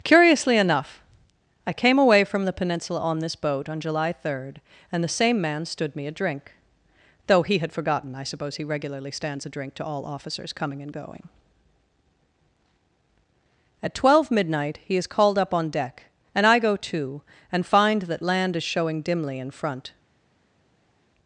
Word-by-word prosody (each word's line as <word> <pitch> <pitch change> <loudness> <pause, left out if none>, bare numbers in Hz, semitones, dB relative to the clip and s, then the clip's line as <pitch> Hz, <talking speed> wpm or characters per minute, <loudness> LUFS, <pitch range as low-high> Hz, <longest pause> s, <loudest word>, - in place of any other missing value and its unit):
Curiously 305 -6 +8
enough, 190 -6 +1 0.7
I - - -2
came 255 +3 +5
away 220 -7 +8
from 200 0 -2
the 185 - -1
Peninsula 170 -2 -4
on 165 -1 -2
this 165 0 -4
boat 145 -1 -3
on 155 0 -6
July 160 +1 -2
third, 140 -2 -8 0.3
and 175 -1 -2
the 170 - -2
same 230 +5 +2
man 155 0 -3
stood 155 -3 -5
me 145 -1 -8
a - - -6
drink, 160 -4 -5 0.7
though 185 -4 +6
he 195 +3 +1
had 165 -1 -5
forgotten. 145 -5 -3
I 135 - -10
suppose 145 +2 -7
he 155 - -7
regularly 145 -2 -7
stands 140 -1 -7
a - - -9
drink 140 -1 -10
to - - -8
all 145 -3 -7
officers 155 +3 -8
coming 140 -3 -7
and 145 +1 -12
going. 160 +4 -14 2.5
At - - -5
twelve 290 +1 +5
midnight 155 -9 0
he 190 -2 -1
is 180 - -2
called 205 -1 +3
up 190 -1 0
on 165 -2 0
deck, 145 -3 -5 0.3
and 200 +2 +4
I 230 +2 +8
go 220 -3 +2
too 145 -7 -6 0.3
and 180 0 -1
find 210 +1 +4
that 165 -2 -6
land 185 0 0
is 165 - -2
showing 160 -2 -2
dimly 150 -5 -3
in 130 +1 -9
front. 140 -3 -8
160 Hz, 170 wpm, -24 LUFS, 145-195 Hz, 2.5 s, Curiously